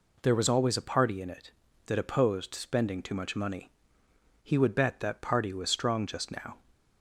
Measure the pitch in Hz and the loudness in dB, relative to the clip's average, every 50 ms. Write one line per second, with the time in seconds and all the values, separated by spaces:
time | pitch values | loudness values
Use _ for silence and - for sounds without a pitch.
0 | _ _ _ _ - 131 120 110 110 - 123 127 127 127 110 101 - - - 131 | _ _ _ _ 2 2 4 4 4 4 4 4 2 2 0 -2 -6 0 4 4
1 | 131 113 98 95 92 90 85 - - - _ _ _ _ _ _ _ - 110 98 | 4 4 0 -6 -8 -10 -10 -12 -16 -20 _ _ _ _ _ _ _ -2 -2 -2
2 | - - - 139 131 110 98 92 - - - - - _ - 120 117 101 95 90 | -2 0 2 2 4 4 2 -2 -6 -10 -12 -12 -8 _ 0 0 0 0 -2 -6
3 | - - 101 95 92 - - 104 101 101 95 90 - _ _ _ _ _ _ _ | -6 -6 -6 -6 -6 -6 -4 -4 -4 -4 -6 -8 -12 _ _ _ _ _ _ _
4 | _ _ _ _ _ _ _ _ _ - 151 135 135 117 101 - 135 120 - _ | _ _ _ _ _ _ _ _ _ 0 4 4 4 4 4 2 0 0 0 _
5 | - 104 - _ - - 123 123 113 98 92 92 90 - - - - 120 117 110 | -6 -6 -6 _ -2 0 0 0 0 -2 -6 -6 -2 -2 -2 0 0 0 0 0
6 | 104 - - - - - - - - - - - _ _ _ _ _ _ _ _ | -2 -4 -4 -8 -8 -8 -10 -12 -12 -12 -16 -16 _ _ _ _ _ _ _ _